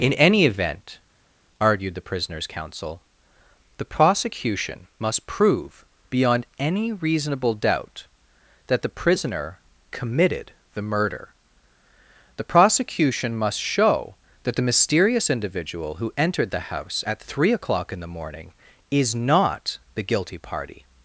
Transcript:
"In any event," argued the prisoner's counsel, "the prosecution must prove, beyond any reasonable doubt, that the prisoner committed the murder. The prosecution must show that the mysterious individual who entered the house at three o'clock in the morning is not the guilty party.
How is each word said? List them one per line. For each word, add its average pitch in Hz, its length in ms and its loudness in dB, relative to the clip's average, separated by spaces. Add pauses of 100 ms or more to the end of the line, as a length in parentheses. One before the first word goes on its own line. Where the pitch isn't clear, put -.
"In 131 120 4
any 180 320 6
event," 95 540 -2 (600)
argued 95 360 2
the 90 120 -10
prisoner's 85 380 -6
counsel, 82 560 -10 (760)
"the - 120 -8
prosecution - 1000 0 (120)
must 110 260 -2
prove, - 580 2 (280)
beyond 123 340 2 (140)
any 196 320 0
reasonable 147 640 0
doubt, 98 500 -2 (600)
that 123 160 0
the - 120 -6
prisoner 95 600 -2 (320)
committed 120 600 -2 (240)
the 104 80 -4
murder. 104 500 -2 (1040)
The - 80 -8
prosecution 165 920 2
must 107 240 -2
show - 560 0 (280)
that - 120 -2
the 123 120 2
mysterious 180 640 2
individual 87 640 -4
who 110 200 -4
entered 151 360 0
the 90 180 -4
house - 360 -6
at 110 120 -4
three 175 360 0
o'clock - 360 -2
in 92 100 -8
the 85 140 -10
morning 80 380 -10 (380)
is 131 240 2
not 131 640 0 (160)
the 107 80 -4
guilty 98 340 -2
party. - 500 -10 (180)